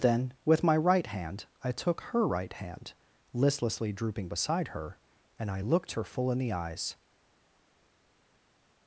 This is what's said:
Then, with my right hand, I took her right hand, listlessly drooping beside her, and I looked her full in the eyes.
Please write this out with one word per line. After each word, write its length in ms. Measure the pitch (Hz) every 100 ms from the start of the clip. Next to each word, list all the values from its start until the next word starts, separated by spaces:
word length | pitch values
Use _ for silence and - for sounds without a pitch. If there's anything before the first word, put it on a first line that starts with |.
Then, 320 | 123 120 127 -
with 180 | - 160
my 120 | 170
right 300 | 156 170 185
hand, 400 | - 98 82 95 - _
I 80 | 123
took 300 | - - 165
her 260 | - 233
right 280 | 185 90 92
hand, 400 | - 90 - - - _ _ _
listlessly 580 | 120 139 - 117 - 110
drooping 380 | 98 113 107 90
beside 400 | - - 175 170
her, 300 | 78 78 - _ _ _ -
and 120 | 107
I 100 | 95
looked 340 | 101 175 -
her 100 | -
full 280 | 107 - 127
in 80 | 123
the 140 | 123
eyes. 440 | 90 85 80 - - _ _ _ _ _ _ _ _ _ _ _ _ _ _ _ _ _ _